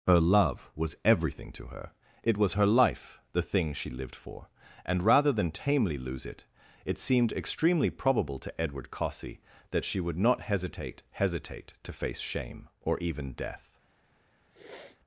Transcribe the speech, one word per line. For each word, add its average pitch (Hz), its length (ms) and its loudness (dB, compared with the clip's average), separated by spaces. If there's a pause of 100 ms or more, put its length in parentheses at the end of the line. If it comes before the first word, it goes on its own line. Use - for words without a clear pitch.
Her 90 120 8
love 85 560 2
was 78 300 -2
everything 80 480 2
to 60 140 -12
her, 55 240 -12 (320)
it 110 140 2
was 101 160 4
her 101 140 4
life, 104 540 2 (120)
the 85 100 2
thing 82 300 0
she - 180 -6
lived 64 240 -8
for, - 320 -14 (400)
and 90 160 0
rather 135 300 6
than 92 180 2
tamely 107 480 0
lose 64 260 -6
it, - 200 -10 (400)
it 92 160 -2
seemed 120 320 4
extremely 147 580 0
probable 87 480 0
to - 220 -8
Edward 69 320 -4
Cossey - 480 -4 (320)
that 87 120 0
she - 140 -2
would 85 200 -2
not 120 240 2
hesitate 90 680 -4
hesitate 82 600 -4 (100)
to - 100 -10
face 64 300 -4
shame, 62 480 -6 (140)
or 82 160 0
even 73 340 -4
death. - 400 -8 (1400)